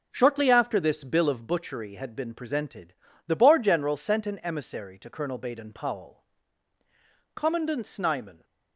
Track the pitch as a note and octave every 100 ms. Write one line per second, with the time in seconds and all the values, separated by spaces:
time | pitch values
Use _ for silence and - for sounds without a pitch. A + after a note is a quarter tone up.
0 | _ - C4+ C#4 C#4 A#3+ A#3 G#3 D#3 D3
1 | C3+ E3 D#3 B2 A#2 E3+ - B2+ G#2+ G2
2 | B2 A2 A#2 A2+ A#2+ C#3+ D3 G#2+ F2 _
3 | _ _ - D#3 B3+ D#4+ G#3 E3 D3 D3
4 | - G#3+ G#3 G3+ E3+ D#3+ B2+ A#2 G2 F#2+
5 | A#2+ - C#3+ B2 B2 A2+ A2 - C#3 G2+
6 | D#2+ _ _ _ _ _ _ _ _ _
7 | _ _ _ - D#4 E4 D#4 D4 G#3 -
8 | F3 C#3+ G#2 E2 _ _ _